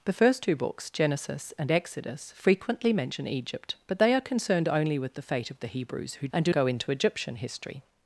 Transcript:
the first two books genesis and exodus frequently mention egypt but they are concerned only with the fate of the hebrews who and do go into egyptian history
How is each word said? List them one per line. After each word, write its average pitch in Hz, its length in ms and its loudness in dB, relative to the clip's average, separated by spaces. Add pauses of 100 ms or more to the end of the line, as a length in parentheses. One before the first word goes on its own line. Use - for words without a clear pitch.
the 196 80 0
first 247 280 4
two 175 140 2
books - 340 -6
genesis 147 680 -2
and 147 120 0
exodus - 640 -4
frequently 233 560 2
mention 143 360 -2
egypt - 480 -6 (100)
but 190 140 -4
they 233 160 6
are 262 60 2
concerned 190 460 0
only 151 300 2
with 131 160 -4
the - 80 -10
fate 127 300 -4
of 131 80 -14
the 120 80 -6
hebrews - 480 -6
who 139 160 -6
and 165 120 2
do 175 80 4
go 147 140 4
into 127 260 0
egyptian 139 440 0
history - 480 -10 (220)